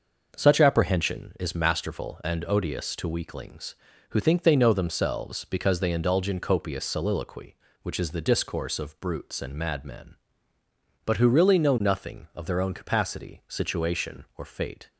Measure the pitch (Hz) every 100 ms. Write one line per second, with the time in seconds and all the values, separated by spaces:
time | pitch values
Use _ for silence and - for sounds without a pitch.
0 | _ _ _ - 143 - 139 123 92 92
1 | - 55 50 - 90 82 80 82 - -
2 | 58 - 82 85 - 101 92 67 - -
3 | 85 85 82 69 57 80 - - _ _
4 | _ 110 165 175 170 147 120 95 87 -
5 | 78 57 - - - 95 98 87 90 85
6 | 87 95 95 92 - 90 82 67 - 85
7 | 90 92 - - - _ _ _ 92 -
8 | 85 82 80 120 - 82 65 - 73 _
9 | 92 80 - - 67 71 82 71 67 53
10 | 50 - _ _ _ _ _ _ _ _
11 | - 101 120 131 190 185 151 123 101 95
12 | - 53 - - 82 90 95 87 - 113
13 | 98 - 95 - _ - - 85 82 85
14 | - 82 78 - - - 80 - -